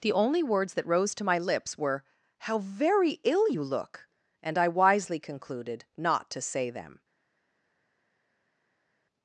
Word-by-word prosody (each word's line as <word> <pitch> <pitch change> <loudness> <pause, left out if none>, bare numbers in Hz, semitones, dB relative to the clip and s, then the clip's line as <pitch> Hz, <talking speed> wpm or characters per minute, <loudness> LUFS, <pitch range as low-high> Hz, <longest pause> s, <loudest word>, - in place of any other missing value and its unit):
The 220 -2 +2
only 240 - +3
words 195 - 0
that - - -3
rose 180 +4 +2
to - - -7
my 180 -3 +3
lips 175 +2 -2
were, 140 -2 -2 0.4
"How 220 0 -2
very 310 - +1
ill 435 -1 +3
you 145 - -2
look!" 135 -1 -6 0.4
and 160 0 -4
I 175 -1 +4
wisely 185 0 +4
concluded 130 -6 -10
not 165 +1 0
to 130 - -7
say 125 -1 -3
them. - - -14
185 Hz, 145 wpm, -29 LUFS, 150-215 Hz, 0.4 s, I